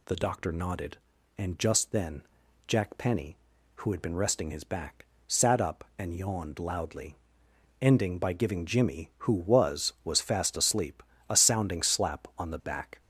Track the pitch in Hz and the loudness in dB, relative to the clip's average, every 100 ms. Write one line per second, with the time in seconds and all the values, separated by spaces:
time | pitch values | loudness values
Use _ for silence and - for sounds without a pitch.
0 | - 90 98 82 92 82 90 87 73 - | -4 -2 -2 -2 -4 -2 -4 -4 -8 -10
1 | _ _ _ - 95 85 110 110 - 110 | _ _ _ -6 -6 0 2 2 0 -2
2 | 82 71 - _ _ _ - 113 101 - | -2 -8 -14 _ _ _ 0 0 0 -2
3 | 123 104 73 - _ _ _ - 113 87 | -2 -2 -4 -16 _ _ _ -6 -4 -2
4 | 85 85 101 - 78 76 - 92 78 _ | -4 -2 -2 -2 -4 -6 -8 -8 -8 _
5 | - _ - - 120 120 90 - - - | -20 _ -6 2 4 4 0 -4 -16 -8
6 | 92 87 98 92 76 71 85 87 80 73 | -8 -6 -4 -4 -6 -6 -6 -4 -6 -10
7 | 65 - _ _ _ _ _ _ 135 131 | -14 -18 _ _ _ _ _ _ 6 6
8 | 95 90 92 87 110 92 82 117 110 71 | 4 0 -2 0 0 0 0 2 2 0
9 | 82 _ - 101 87 123 82 71 - - | -12 _ 0 0 6 6 6 0 -6 -6
10 | 85 78 - 101 87 80 - 110 76 - | -2 -2 0 -2 0 0 0 0 -4 -8
11 | - _ _ - - 113 101 85 - - | -20 _ _ 4 6 4 0 0 0 0
12 | 92 73 - - 82 73 - 71 - - | 0 -2 -12 -10 -6 -6 -6 -8 -8 -18